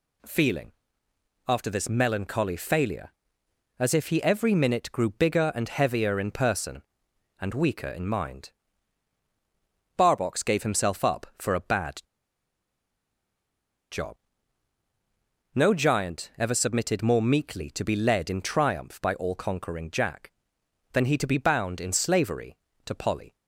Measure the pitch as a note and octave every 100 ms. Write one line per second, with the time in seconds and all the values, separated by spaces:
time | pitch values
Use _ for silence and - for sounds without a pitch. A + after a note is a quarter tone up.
0 | _ _ - - C#3 D#2+ A1+ _ _ _
1 | _ _ _ _ - A#2+ A2+ G2 - A2+
2 | B2 G#2+ G2 - G2+ F2 - D#3+ B2 C2+
3 | - _ _ _ _ _ _ _ B2+ D#3+
4 | - D#3+ D3 G#3 A#3 F#3+ C3 A#2+ - -
5 | A2+ - E3 E3 D#3 A#2+ A#2 - C#3 A#2
6 | G#2+ G2 G2+ - B2+ G2 - C2+ _ _
7 | _ _ _ _ F#2+ A#2+ D#3+ - C#2 D#2+
8 | F2+ G#2+ D2 C2 - _ _ _ _ _
9 | _ _ _ _ _ _ _ _ _ -
10 | F3+ D3+ F2+ - - G#2+ A2 G2+ G#2 F#2+
11 | A#2 D#2 - - - F2+ - G#2 D2+ -
12 | _ _ _ _ _ _ _ _ _ _
13 | _ _ _ _ _ _ _ _ _ -
14 | D2+ - _ _ _ _ _ _ _ _
15 | _ _ _ _ _ B2 E3+ F#3 D3 A2+
16 | F#2 E2 - - A2+ B2 A#2 A#2 - G#2+
17 | A2+ A#2+ A2+ D3 - F#2+ D2 - G2+ G#2
18 | A2+ G#2+ D#2+ F#2+ - D#3 C#3+ E2 B1+ -
19 | F#2+ F#2+ F2+ F2+ - F#2 - E2+ D#2+ -
20 | A2 - - _ _ _ _ _ _ B2+
21 | B2+ D3 C3+ C#3 E3 C#3 F#2+ F2+ F2+ -
22 | - F#3 C#3+ C#2 B1 - _ _ - G#2+
23 | A2+ D#2 - _